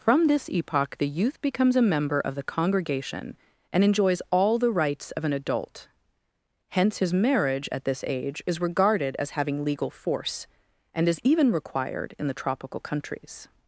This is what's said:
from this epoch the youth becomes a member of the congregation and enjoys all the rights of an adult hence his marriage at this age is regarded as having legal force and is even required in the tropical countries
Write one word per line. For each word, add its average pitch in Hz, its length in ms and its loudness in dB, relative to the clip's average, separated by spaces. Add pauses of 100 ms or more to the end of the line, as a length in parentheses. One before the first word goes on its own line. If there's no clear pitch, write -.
from 302 240 6
this 294 240 2
epoch 147 480 -2
the 147 100 0
youth 165 340 -2
becomes 254 340 2
a 254 60 4
member 151 420 2
of 139 120 -4
the 139 140 -6
congregation 165 840 -2 (380)
and 190 100 4
enjoys 196 380 4 (100)
all 202 260 4
the 240 140 2
rights 151 400 -2
of 156 140 -6
an 147 80 0
adult 135 560 -4 (800)
hence 190 300 2
his 175 140 0
marriage 180 600 0
at 135 100 -6
this 135 240 -2
age 135 400 -4
is 170 140 -2
regarded 175 580 2
as 143 120 -4
having 143 340 -2
legal 143 240 -2
force - 580 -6 (480)
and 170 140 2
is 170 160 0
even 285 260 4
required - 680 -4
in - 120 -4
the 131 100 -6
tropical - 400 -6
countries - 680 -8 (200)